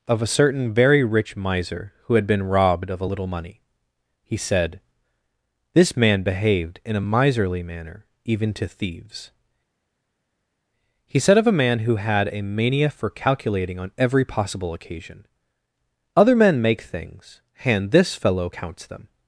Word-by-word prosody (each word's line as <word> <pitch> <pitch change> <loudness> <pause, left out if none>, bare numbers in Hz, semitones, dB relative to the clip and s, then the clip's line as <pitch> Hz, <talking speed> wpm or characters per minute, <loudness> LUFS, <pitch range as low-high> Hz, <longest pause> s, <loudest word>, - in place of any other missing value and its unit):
Of 120 -1 0
a 115 - -1
certain 130 0 +1
very 135 +5 +6
rich 110 -2 -1
miser 95 0 -6
who 120 - 0
had 110 -3 +3
been 105 -2 0
robbed 95 -1 +1
of 95 -2 -7
a - - -3
little 95 0 -5
money, 90 +3 -10 0.6
he - - -7
said:" - - -2 0.9
This 170 -2 +5
man 105 -5 +3
behaved 95 -3 -2
in 110 -2 -5
a 100 - -2
miserly 105 -4 0
manner 85 +4 -14 0.2
even 110 -2 -3
to 110 +1 -6
thieves." 90 -2 -11 1.8
He 140 - 0
said 195 - +5
of 225 +1 +4
a 235 - +5
man 120 - +1
who 115 0 0
had 105 -1 -1
a 105 0 -7
mania 120 +9 0
for - - -6
calculating 95 -9 -3
on 95 +2 -10
every 130 +1 +2
possible 100 -7 -6
occasion:" 85 0 -15 0.9
Other 255 +4 +7
men 200 - +5
make 115 0 +1
things; - - -14 0.2
and 100 -5 0
this 175 +1 +4
fellow 90 -1 -2
counts - - -13
them." - - -18
105 Hz, 155 wpm, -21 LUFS, 95-125 Hz, 1.8 s, Other